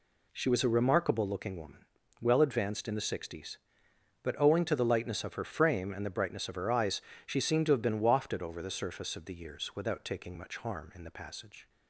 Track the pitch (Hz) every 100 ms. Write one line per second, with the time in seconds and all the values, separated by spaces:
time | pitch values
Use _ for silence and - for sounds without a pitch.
0 | _ _ _ - 135 123 127 117 127 156
1 | - 110 101 98 101 92 76 - _ _
2 | _ _ 117 127 147 120 101 104 - 107
3 | - 95 - 80 - - _ _ _ _
4 | _ _ 131 - 147 165 165 135 120 117
5 | 120 110 104 - 92 - 160 110 95 95
6 | 101 92 95 98 - 92 95 120 104 -
7 | - - - 139 - 160 156 135 113 110
8 | 113 131 - 92 85 85 90 - 95 -
9 | 92 87 82 87 80 73 - - 101 92
10 | - 95 - 80 92 - 117 90 76 87
11 | 82 - 78 - 104 - - _